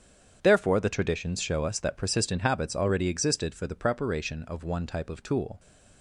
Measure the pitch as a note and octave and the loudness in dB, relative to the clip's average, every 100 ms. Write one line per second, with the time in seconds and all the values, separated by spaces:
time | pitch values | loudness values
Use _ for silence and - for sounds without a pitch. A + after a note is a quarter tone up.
0 | - - - - F#3 G3+ F#2+ G2 G2+ - | -20 -20 -20 2 6 6 6 4 2 0
1 | E2+ D#2+ E2+ F2+ - D#2+ D#2 G#2 - - | 0 0 -2 -4 0 0 0 -2 -4 -2
2 | F#2+ A#2 A2 F2+ A#2+ B2+ D#2+ - G2 F#2+ | -2 0 0 0 0 0 -2 0 2 2
3 | F2+ E2 D3 C#3+ E2 - F2+ - A#2 A#2+ | 2 0 0 0 -2 -4 -8 -2 -2 0
4 | C3 D#2 - D#2+ - E2+ E2 F2 E2 E2+ | -2 -2 -4 -8 -8 -8 -4 -4 -4 -6
5 | E2 D#2+ - C#3 D#2+ - - - - - | -6 -10 -4 -2 -2 -12 -20 -20 -20 -20